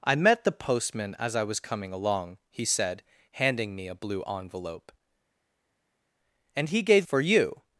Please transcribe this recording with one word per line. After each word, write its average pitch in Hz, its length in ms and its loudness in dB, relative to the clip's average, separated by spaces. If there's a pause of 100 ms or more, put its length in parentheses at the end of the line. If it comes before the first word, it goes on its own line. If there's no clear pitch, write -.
"I 139 120 2
met 202 300 4
the 202 60 4
postman 113 680 -2
as 117 160 -4
I 113 80 2
was 104 160 -4
coming 98 340 -8
along," 95 460 -2 (100)
he - 160 -6
said, 92 380 -2 (300)
handing 117 420 -2
me 95 120 -10
a 92 60 -10
blue 98 300 -6
envelope, 90 680 -10 (1600)
"and 147 160 -4
he 214 100 0
gave 202 260 6
for 139 200 0
you." 165 400 2 (180)